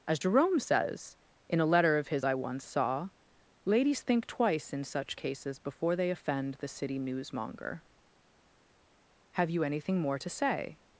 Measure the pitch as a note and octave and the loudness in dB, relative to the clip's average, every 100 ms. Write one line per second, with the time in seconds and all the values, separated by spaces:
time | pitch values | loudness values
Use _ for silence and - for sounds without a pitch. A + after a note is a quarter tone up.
0 | - D#3+ F#3 A3+ F4+ F4 - B2+ F#2+ - | 0 0 4 4 4 2 2 2 2 -6
1 | - - _ _ - E3 D#3+ E3+ E3+ D3+ | -12 -20 _ _ -2 2 6 6 6 2
2 | D3 C#3+ C3+ C3+ B2 C3 - D3 A#2+ C3 | 0 -2 0 0 -2 -6 -4 0 0 0
3 | F#3+ _ _ _ _ _ - A3 C#4 C#4+ | -4 _ _ _ _ _ 2 2 2 0
4 | - A#3 - - A3+ D#3 - C#3 C#3+ C#3+ | 0 0 0 0 2 2 -2 -8 -4 -6
5 | C#3 - C3+ C3+ C#3 C#3 - - E3 F3 | -6 -6 -6 -4 -6 -6 -10 -2 0 2
6 | F3+ F3+ - C#3 C3+ C3+ C#3 - C#3 C3+ | 0 -2 -2 -2 -2 -6 -10 -6 -4 -4
7 | C3 C3 C3 B2 A2+ - - E3 _ _ | -4 -6 -6 -6 -6 -8 -10 -10 _ _
8 | _ _ _ _ _ _ _ _ _ _ | _ _ _ _ _ _ _ _ _ _
9 | _ _ _ - E3+ E3+ D3 D3 - F#3 | _ _ _ 0 0 2 0 0 0 0
10 | C#3+ C#3 F3 - C#4 E3+ - D#3 _ | 2 -2 -4 -2 0 0 -4 -10 _